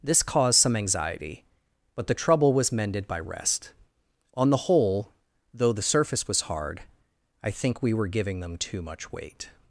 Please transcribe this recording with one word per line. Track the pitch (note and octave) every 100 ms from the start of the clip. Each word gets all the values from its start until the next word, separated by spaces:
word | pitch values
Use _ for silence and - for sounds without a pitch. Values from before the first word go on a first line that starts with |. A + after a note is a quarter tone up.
This | C#3 C#3+
caused | - D#3 B2+ A#2
some | C3
anxiety, | A2+ G2+ F#2+ D#2+ F2 D2+ - _ _ _ _ _
but | - A2+
the |
trouble | A#2 - E3 C#3+
was | C3+ B2
mended | A2+ G#2 G2+ G2+
by | E2+
rest. | F2 F2 - - - _ _ _ _ _ _
On | - C3
the | C3+
whole, | - F3 G#2+ G2 G#2+ _ _ _ _
though | A#2+ A#2+
the | G#2+
surface | - D3+ D3+ A#2 -
was | G#2 -
hard, | D#2 D2+ G2+ - _ _ _ _ _
I | A2
think | - C3 A#2
we | B2
were | A2 G2+
giving | A2 G2+ F#2
them | F2 E2+
too | - F#2+
much | D#2+ E2 -
weight. | E2 D2+ _ - _ _